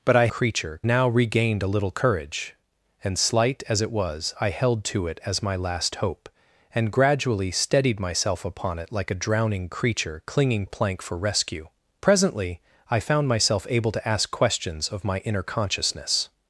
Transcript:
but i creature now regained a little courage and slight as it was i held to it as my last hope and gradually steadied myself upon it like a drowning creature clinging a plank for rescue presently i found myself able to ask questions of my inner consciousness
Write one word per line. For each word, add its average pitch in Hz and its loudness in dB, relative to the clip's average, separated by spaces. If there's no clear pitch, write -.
but 123 4
i 120 6
creature 107 -2
now 123 4
regained 113 2
a 98 0
little 98 0
courage 85 -2
and 95 -2
slight 117 2
as 104 2
it 110 -2
was 85 -2
i 110 2
held 120 0
to 95 -2
it 80 -6
as 98 -2
my 98 -2
last 90 -4
hope - -4
and 113 0
gradually 127 2
steadied 127 2
myself 90 -2
upon 87 -6
it 82 -10
like 101 -4
a 92 -2
drowning 107 0
creature 85 -2
clinging 123 2
a 92 -6
plank 98 -4
for - -8
rescue 87 -4
presently 165 2
i 117 4
found 151 2
myself 110 2
able 113 2
to - -4
ask 110 0
questions 87 0
of 104 -8
my 95 0
inner 104 -2
consciousness - -4